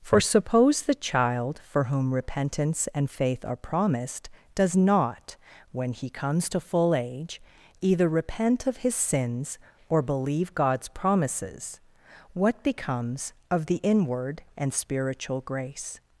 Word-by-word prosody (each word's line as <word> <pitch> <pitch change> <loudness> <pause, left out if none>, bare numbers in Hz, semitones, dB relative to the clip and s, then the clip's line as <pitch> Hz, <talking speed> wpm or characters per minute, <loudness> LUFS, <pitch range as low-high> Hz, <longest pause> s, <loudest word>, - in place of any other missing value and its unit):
For - - +6
suppose 235 +6 +5
the 285 - +1
child 125 - 0
for 145 -1 0
whom 130 0 0
repentance 140 +4 -1
and 145 -3 -1
faith 130 -2 -2
are 125 - -4
promised 140 - -2 0.3
does 190 -2 +3
not, 190 0 +3 0.3
when 125 0 -4
he 130 +3 -8
comes 145 +7 -1
to 185 - -1
full 170 -1 +2
age, 130 +4 -4 0.4
either 185 -2 +4
repent 225 - 0
of 260 -2 0
his 250 -2 0
sins 130 - 0 0.3
or 160 -1 +3
believe 145 +5 -2
God's 130 -1 +1
promises, 190 -8 -1 0.5
what 215 +4 +1
becomes 130 - -3 0.2
of 175 -3 0
the 175 -1 0
inward 155 -9 +1 0.2
and 140 -2 -2
spiritual 135 -1 -2
grace? 135 +1 -7
145 Hz, 135 wpm, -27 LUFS, 130-185 Hz, 0.5 s, For